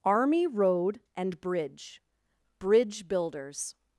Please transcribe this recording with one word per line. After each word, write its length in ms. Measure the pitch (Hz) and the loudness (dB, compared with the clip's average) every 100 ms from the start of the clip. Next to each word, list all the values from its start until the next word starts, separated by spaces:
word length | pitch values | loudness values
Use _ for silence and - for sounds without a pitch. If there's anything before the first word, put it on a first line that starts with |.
ARMY 440 | 190 208 269 330 349 | 2 2 2 2 0
ROAD 520 | 214 190 180 185 214 _ | 2 2 2 0 -4 _
AND 280 | - 185 175 | -6 -6 -6
BRIDGE 600 | 180 180 151 143 - - _ _ _ _ _ _ | -4 -4 -4 -10 -20 -20 _ _ _ _ _ _
BRIDGE 480 | 190 220 226 208 170 | 4 4 4 -6 -4
BUILDERS. 680 | 190 165 151 139 143 - - _ | -2 -2 -6 -12 -10 -12 -12 _